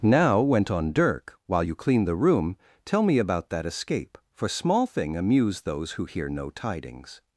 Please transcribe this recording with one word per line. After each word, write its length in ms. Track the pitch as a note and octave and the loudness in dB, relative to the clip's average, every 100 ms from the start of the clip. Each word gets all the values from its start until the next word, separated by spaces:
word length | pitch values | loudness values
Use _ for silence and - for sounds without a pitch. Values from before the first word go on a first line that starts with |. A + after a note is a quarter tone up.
"Now," 380 | A2 C#3 E3+ G2+ | 6 6 6 4
went 300 | C#3 A#2 G2 | 4 2 2
on 220 | F2+ D#2+ | 0 0
Dirk, 440 | D2+ E3 C#2+ - - | 2 2 0 -10 -20
"while 180 | - F2+ | -2 0
you 140 | E2+ D#2+ | 0 -2
clean 300 | - B2 F2+ | 0 2 2
the 100 | E2+ | 2
room, 400 | D#3+ C3+ E2 F#2+ _ _ - | 2 2 0 -6 _ _ -4
tell 160 | G3+ | 0
me 160 | G#3 C3+ | 2 2
about 320 | F#2+ F2 - | 2 -2 -2
that 160 | E2+ E2 | -6 -6
escape, 520 | - - C3+ C2+ - _ | -8 -6 -6 -6 -18 _
for 140 | - G#2+ | -8 -6
small 380 | - E3+ G#3+ | -2 0 0
thing 320 | B3+ - D#2 E2 | 0 -4 -4 -2
amuse 460 | F#2+ C3+ A2 F2+ | 2 2 2 -2
those 300 | - D2+ E2 | -6 -6 -8
who 120 | - | -8
hear 240 | E2+ F2+ D2 | -8 -6 -6
no 220 | C#2+ C#2 | -6 -8
tidings." 720 | - A2+ E2+ B1+ B1+ B1+ - _ | -8 -8 -8 -10 -16 -20 -20 _